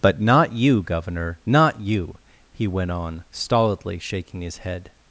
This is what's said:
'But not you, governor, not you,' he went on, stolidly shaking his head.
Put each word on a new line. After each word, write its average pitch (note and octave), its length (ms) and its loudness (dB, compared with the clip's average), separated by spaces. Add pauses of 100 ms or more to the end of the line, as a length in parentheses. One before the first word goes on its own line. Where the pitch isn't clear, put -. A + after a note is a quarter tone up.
'But G2 180 4
not B2 340 4
you, A#2 300 4
governor, E2+ 600 -4
not D3 340 4
you,' G2+ 380 -4 (340)
he A2 160 -4
went F#2 240 -2
on, E2 400 -6
stolidly G2+ 680 0
shaking F#2 420 -8
his F2 160 -8
head. F2+ 340 -10 (180)